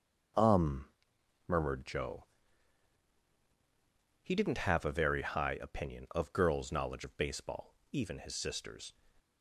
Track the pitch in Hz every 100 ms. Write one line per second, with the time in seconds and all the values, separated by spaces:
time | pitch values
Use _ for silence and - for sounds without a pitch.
0 | _ _ _ - 110 98 78 67 - _
1 | _ _ _ _ - 85 76 65 - 69
2 | 64 - - _ _ _ _ _ _ _
3 | _ _ _ _ _ _ _ _ _ _
4 | _ _ - 185 113 131 - 82 78 73
5 | 76 71 - - 71 67 - - 69 62
6 | 65 85 80 - 85 71 69 76 67 64
7 | 69 - 73 - - - - _ _ 147
8 | 107 69 69 - 71 - 52 55 - _
9 | _ _ _ _